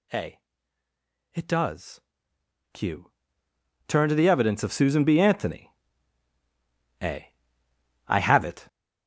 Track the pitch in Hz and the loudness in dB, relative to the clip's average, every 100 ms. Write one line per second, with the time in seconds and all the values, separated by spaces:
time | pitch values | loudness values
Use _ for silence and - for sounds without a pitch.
0 | _ 113 80 _ _ _ _ _ _ _ | _ -8 -8 _ _ _ _ _ _ _
1 | _ _ _ 170 165 165 135 78 - - | _ _ _ -12 -4 -4 -4 -8 -18 -20
2 | _ _ _ _ _ _ _ - 98 78 | _ _ _ _ _ _ _ -8 -6 -6
3 | - _ _ _ _ _ _ _ - 151 | -16 _ _ _ _ _ _ _ -2 0
4 | 151 151 170 160 110 101 104 - 135 151 | 2 2 2 4 2 -2 -6 0 0 2
5 | 143 156 202 202 87 - - _ _ _ | 2 4 4 2 -4 -8 -20 _ _ _
6 | _ _ _ _ _ _ _ _ _ _ | _ _ _ _ _ _ _ _ _ _
7 | 87 69 - _ _ _ _ _ _ _ | -8 -8 -14 _ _ _ _ _ _ _
8 | - 101 98 131 82 - - _ _ _ | -4 -2 2 2 2 -12 -20 _ _ _